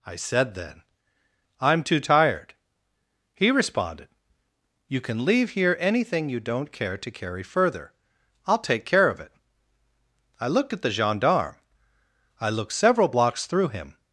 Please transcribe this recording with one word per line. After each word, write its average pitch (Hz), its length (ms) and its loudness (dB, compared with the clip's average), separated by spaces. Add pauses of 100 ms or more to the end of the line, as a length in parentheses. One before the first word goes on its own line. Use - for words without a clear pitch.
I 90 100 -10
said 120 400 0
then: 85 280 -12 (760)
"I'm 151 240 2
too 160 160 0
tired." 147 560 2 (800)
He 208 180 2
responded: 95 580 -2 (800)
"You 135 120 -4
can 117 260 -4
leave 233 260 2
here 180 280 0
anything 185 500 -2
you 120 100 -4
don't 120 320 -4
care 98 260 -6
to - 140 -10
carry 92 320 -8
further; 175 500 -2 (520)
I'll 208 140 4
take 120 260 -2
care 185 220 4
of 95 120 -2
it." - 120 -16 (1080)
I 120 80 -4
looked 247 260 0
at 202 80 -10
the 120 100 0
gendarme. 107 680 0 (840)
I 110 80 0
looked 110 240 -4
several 226 360 4
blocks 120 360 0
through 180 240 -2
him. 80 280 -12 (160)